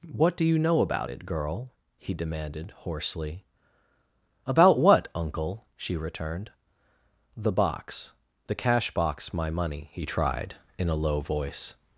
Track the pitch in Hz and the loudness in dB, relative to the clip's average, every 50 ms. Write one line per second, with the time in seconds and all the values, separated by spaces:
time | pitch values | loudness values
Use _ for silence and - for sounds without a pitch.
0 | - 170 117 110 156 175 175 - 165 165 165 156 156 165 170 147 101 85 - - | -14 -10 0 2 2 2 4 2 2 4 4 4 4 4 4 4 4 2 0 -2
1 | 58 64 64 - - - 85 78 76 73 82 104 127 127 _ _ _ _ _ _ | -2 -4 -8 -10 -6 -4 -2 -2 -2 -2 -4 -4 -6 -10 _ _ _ _ _ _
2 | - - 92 78 85 80 80 78 78 76 76 78 80 - - - - 90 82 78 | -6 -6 -4 -2 -2 -4 -2 -4 -4 -6 -6 -8 -10 -10 -14 -10 -8 -6 -6 -4
3 | - - - 85 78 78 80 95 _ _ _ _ _ _ _ _ _ _ _ _ | -4 -4 -4 -4 -6 -6 -6 -10 _ _ _ _ _ _ _ _ _ _ _ _
4 | _ _ _ _ _ _ _ _ _ 135 131 156 175 190 160 - 139 190 185 98 | _ _ _ _ _ _ _ _ _ 0 4 6 8 8 8 6 6 6 6 6
5 | - - _ 82 82 76 - - 78 82 98 113 _ _ _ _ - - 90 80 | 4 -2 _ -2 -2 -2 -2 -2 -4 -4 -4 -6 _ _ _ _ -6 -4 -4 -2
6 | 78 80 - - 82 78 82 92 110 - _ _ _ _ _ _ _ _ _ _ | -4 -6 -6 -6 -6 -4 -4 -6 -8 -10 _ _ _ _ _ _ _ _ _ _
7 | _ _ _ _ _ _ _ 120 104 110 92 214 98 82 71 - - - - - | _ _ _ _ _ _ _ -2 0 0 2 4 2 2 0 -4 -10 -10 -12 -12
8 | - - _ _ _ _ _ _ _ - - - - 127 120 120 - - - 85 | -12 -14 _ _ _ _ _ _ _ -6 -6 -2 2 2 2 2 0 0 0 0
9 | 85 80 78 - - - - 85 80 80 80 85 87 78 73 76 80 - _ - | 0 0 0 -4 -6 -4 -2 -2 -2 -2 -2 -2 -2 -2 -4 -6 -10 -10 _ -8
10 | 76 - - - 78 69 - - - 98 - - _ _ _ - 90 85 80 78 | -6 -4 -2 0 0 0 0 -4 -8 -8 -12 -18 _ _ _ -2 0 0 2 2
11 | 78 78 73 73 71 - 76 73 71 71 - - - - - _ _ _ _ | 2 0 0 0 -2 -2 -2 -2 -2 -4 -6 -6 -8 -8 -10 _ _ _ _